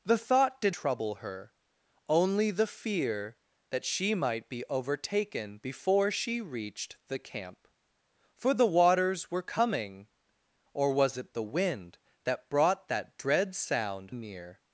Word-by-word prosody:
The 230 +1 +4
thought 260 +4 +3
did 200 -4 +2
trouble 125 - -2
her, 95 0 -10 0.5
only 195 +7 +3
the 215 +3 +2
fear 115 - -3 0.3
that 130 - -3
she 200 +4 +1
might 125 - -1
be 125 -1 -6
overtaken 140 - -2
before 190 - +1
she 235 +3 -1
reached 115 - -7
the 135 0 -4
camp. 95 -6 -11 0.7
For 265 +3 +2
the 250 -3 +5
waters 185 0 +4
were 180 +1 -1
coming 110 - -1 0.7
or 140 0 +2
was 135 -2 +3
it 125 - -9
the 115 - -3
wind 135 - -2 0.3
that - - -2
brought 165 +7 +3
that - - -3
dread 185 +8 +1
sound 100 - -2
near! 100 -6 -11
145 Hz, 140 wpm, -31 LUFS, -, 0.7 s, the